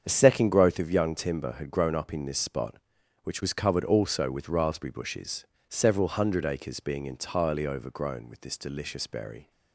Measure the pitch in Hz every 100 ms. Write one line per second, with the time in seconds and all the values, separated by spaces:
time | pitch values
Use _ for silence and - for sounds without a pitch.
0 | - - 135 - 110 95 90 - 82 90
1 | 82 78 90 82 65 62 71 90 82 80
2 | 78 80 69 69 - 69 57 - _ _
3 | _ _ - - 98 - 104 87 - 107
4 | 101 - 65 67 69 82 80 - 71 57
5 | - 50 50 - - _ _ - 117 98
6 | 90 - 104 90 73 69 - 62 - 71
7 | 69 65 - 90 82 76 73 69 60 -
8 | 71 62 57 57 67 - 73 71 73 69
9 | - 58 53 55 - _ _